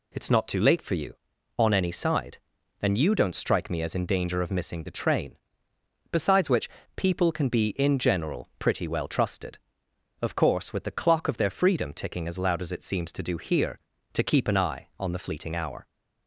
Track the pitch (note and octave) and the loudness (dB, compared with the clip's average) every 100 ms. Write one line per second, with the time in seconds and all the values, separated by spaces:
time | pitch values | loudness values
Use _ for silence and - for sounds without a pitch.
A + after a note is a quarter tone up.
0 | _ - - A#2+ - F#2+ A2+ E3+ - F2 | _ -6 2 2 2 2 2 2 0 -4
1 | C#2 - _ _ _ - A2 G2+ F2+ - | -4 -12 _ _ _ 0 2 4 2 0
2 | D#3+ C3+ B1+ - _ _ _ _ G2+ G2+ | 0 -2 -4 -16 _ _ _ _ 0 4
3 | E3+ G3+ G2+ - - G2+ - E2+ E2 F2+ | 2 4 2 0 0 0 0 -2 -2 -2
4 | F2+ F#2+ F2+ F2+ E2+ F#2 - E2+ D#2+ - | 0 0 0 0 0 0 -2 -4 -6 -4
5 | - C3+ C#2 - _ _ _ _ _ _ | 0 0 -4 -14 _ _ _ _ _ _
6 | _ E3 - F#3+ - A#2+ - - _ - | _ -2 2 2 4 0 0 -12 _ -2
7 | F#3 - F3 - C3+ A#2+ G#2+ - C#3+ C#3 | -2 2 0 2 0 2 2 2 2 2
8 | B2+ F#2 D#2+ C2 - _ - - E2 D#2+ | 2 2 -2 -6 -10 _ 0 0 -2 -2
9 | C#2+ - A2+ - - - _ _ _ _ | -2 0 0 -2 -8 -12 _ _ _ _
10 | _ _ A#2 - D3+ F2+ - G2+ - - | _ _ -4 2 2 2 -2 -4 -6 -2
11 | - D#3+ - A#2 G2+ - F3+ F3 C#2+ - | 2 2 0 0 -2 2 0 2 -4 -4
12 | F#2 F2 E2 F2+ F#2 E2+ F2 F2+ - F#2 | -6 -4 -4 -2 0 0 -4 -4 -2 -2
13 | E2+ - F2+ E2+ - E3+ E2 - _ _ | -2 -4 -4 -4 0 0 0 -4 _ _
14 | _ - - D3 A#2 G2+ F2 C2+ - _ | _ -4 2 2 2 0 0 -4 -12 _
15 | F#2+ F2+ - D#2 E2+ E2+ D#2 A1+ - _ | -4 -4 -4 -6 -4 -4 -6 -8 -16 _
16 | _ _ | _ _